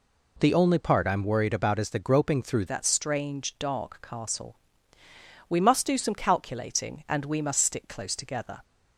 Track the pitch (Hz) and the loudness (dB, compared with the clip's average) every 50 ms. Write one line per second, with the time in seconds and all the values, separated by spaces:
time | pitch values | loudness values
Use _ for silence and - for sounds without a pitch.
0 | _ _ _ _ _ _ _ - - 147 151 165 180 175 175 160 - - 143 104 | _ _ _ _ _ _ _ 2 4 4 6 6 6 6 4 2 4 4 2 4
1 | 87 95 98 101 98 101 107 110 107 107 113 101 - 107 104 104 104 - - 107 | 4 2 0 0 0 0 2 2 2 0 0 0 0 0 0 0 -2 -2 -4 -6
2 | 90 - 131 143 147 - 156 131 - - - 113 95 - 131 - - - - - | 0 2 2 4 4 2 0 -2 -2 0 0 -2 0 -2 -6 -4 0 0 0 0
3 | - 151 147 143 143 143 143 139 135 - _ _ 147 139 135 117 - - - - | 0 -2 -4 -4 -4 -6 -8 -6 -8 -8 _ _ -6 -4 -4 -6 -6 -10 -14 -20
4 | - - 120 117 113 - - - 120 117 - _ _ _ _ _ _ _ _ _ | -14 -12 -10 -10 -6 -8 -8 -8 -8 -14 -16 _ _ _ _ _ _ _ _ _
5 | - - - - - - - - - _ 170 175 185 226 262 - - - 277 262 | -20 -20 -20 -20 -20 -20 -20 -20 -6 _ 0 6 6 6 6 6 2 0 -2 0
6 | - 233 202 - - 208 185 - - - 127 117 - 117 - - 120 113 127 143 | 0 -2 -4 0 2 2 2 2 0 -8 -10 -8 -8 -4 -4 -4 -4 -4 -12 -14
7 | - - 151 147 139 143 151 156 151 143 135 - - - - - _ - - - | -6 -4 -4 -2 -2 -2 -4 -2 -2 -2 0 0 0 0 -2 -6 _ -10 -12 -12
8 | 104 95 - - - - 135 120 104 - 98 - - _ _ _ _ _ _ | -8 -8 -8 -8 -8 -8 -8 -8 -8 -8 -14 -16 -16 _ _ _ _ _ _